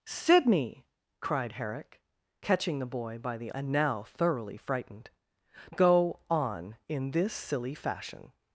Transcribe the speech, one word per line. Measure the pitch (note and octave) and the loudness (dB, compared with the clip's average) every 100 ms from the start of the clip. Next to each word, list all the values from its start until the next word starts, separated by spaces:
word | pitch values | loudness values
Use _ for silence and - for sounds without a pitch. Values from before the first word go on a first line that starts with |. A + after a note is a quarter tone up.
"Sidney," | - - - F4 B3 F3+ A#2 - _ _ _ _ | -12 -4 6 6 8 4 2 -8 _ _ _ _
cried | - C#3+ A#2+ | -4 -2 -4
Herrick, | A2+ A2+ A#2+ - _ _ _ _ _ | -6 -6 -6 -12 _ _ _ _ _
catching | - F#3 - C#3+ | -2 0 0 -4
the | B2+ | -4
boy | B2+ A#2 A#2 | -6 -6 -6
by | B2 A#2 | -6 -6
the | A#2 | -8
and | C3+ C#3 | -6 -2
now | C#3+ D3+ A2 | 2 2 0
thoroughly | A2 - E3+ C3 G#2 G#2 | -6 -2 0 0 -6 -10
frightened | - B2+ - G#2 - _ _ _ _ - - - | -4 -4 -4 -16 -18 _ _ _ _ -20 -16 4
"go | F3+ F3 F3 - _ | 8 8 4 -2 _
on | D#3+ B2+ F#2+ F2+ A2+ - | 0 0 -4 -10 -14 -6
in | D3 C3+ | -4 0
this | D#3 G#3 | 0 -2
silly | - - C3+ B2 | -4 -6 -4 -4
fashion." | D3+ C#3+ G2 - - - _ _ | -6 -6 -6 -10 -14 -18 _ _